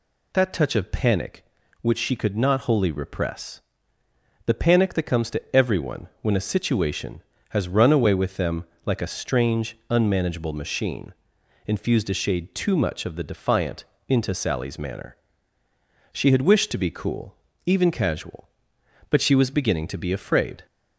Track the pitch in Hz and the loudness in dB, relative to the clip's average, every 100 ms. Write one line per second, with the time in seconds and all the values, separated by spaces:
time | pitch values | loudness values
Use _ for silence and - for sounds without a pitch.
0 | _ _ _ - 185 - 156 110 90 - | _ _ _ 0 0 0 0 0 -2 0
1 | 127 95 62 - _ _ _ _ 117 117 | 2 2 -2 -12 _ _ _ _ -2 0
2 | - 127 107 104 131 135 - 110 92 71 | -2 -2 -2 0 0 0 2 2 2 -2
3 | 71 - 73 - - - _ _ _ _ | -8 -4 -6 -6 -14 -16 _ _ _ _
4 | _ _ _ _ - - 170 180 185 - | _ _ _ _ -4 0 4 4 4 -2
5 | - 120 117 110 - 131 127 95 65 50 | -2 -2 -2 -6 0 2 2 0 -2 -10
6 | - _ 110 98 - 190 - 113 78 - | -14 _ 0 0 0 -4 0 0 0 -2
7 | 58 69 _ _ _ 107 90 98 123 151 | -10 -12 _ _ _ -4 0 4 6 6
8 | 113 95 92 - 87 82 - _ - 95 | 4 2 0 0 -2 -2 -8 _ -6 -4
9 | 85 - - 127 117 113 110 - _ 120 | -4 -8 -2 0 2 0 -2 -8 _ 2
10 | 107 98 90 82 80 76 73 - 101 60 | 4 2 0 -2 -6 -6 -6 -4 -4 -6
11 | 50 - _ _ _ _ - 107 - 117 | -12 -20 _ _ _ _ -4 -2 2 0
12 | 101 95 - 92 87 - - 185 95 - | 2 -4 -2 -2 -4 -6 0 2 0 -2
13 | - 80 80 82 - 110 80 - - _ | -8 -6 -8 -6 0 0 0 -8 -18 _
14 | - 127 - 92 87 67 67 71 71 55 | 0 0 2 -2 -2 -4 -6 -6 -8 -8
15 | - _ _ _ _ _ _ _ _ _ | -12 _ _ _ _ _ _ _ _ _
16 | _ - 139 131 143 208 - 92 90 - | _ 0 2 4 4 2 2 -2 -2 -2
17 | 95 55 50 _ _ _ - 185 180 - | -6 -6 -10 _ _ _ -2 2 2 2
18 | 95 80 85 - _ _ _ _ _ _ | -2 -2 -8 -18 _ _ _ _ _ _
19 | _ 147 - 135 131 147 120 82 80 85 | _ 0 4 4 4 0 0 0 -2 -6
20 | 87 95 - 147 64 - - _ _ | -4 -4 0 0 0 -8 -20 _ _